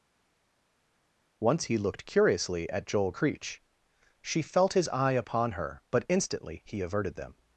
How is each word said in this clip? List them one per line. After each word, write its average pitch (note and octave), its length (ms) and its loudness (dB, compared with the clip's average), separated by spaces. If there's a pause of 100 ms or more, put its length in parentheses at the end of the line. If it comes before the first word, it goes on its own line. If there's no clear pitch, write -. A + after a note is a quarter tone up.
(1400)
Once A#2+ 240 4
he A2+ 140 0
looked G2+ 280 -2
curiously F#2 640 2
at F2+ 160 -4
Joel G2 260 0
Creech. - 520 -2 (600)
She - 200 -2
felt F#3 320 2
his F#3 180 2
eye C3 240 2
upon A#2 400 0
her, D#2+ 280 -8 (100)
but B2 160 2
instantly A2 580 -2
he G#2 160 -6
averted F2+ 340 -2
them. C2+ 200 -12 (220)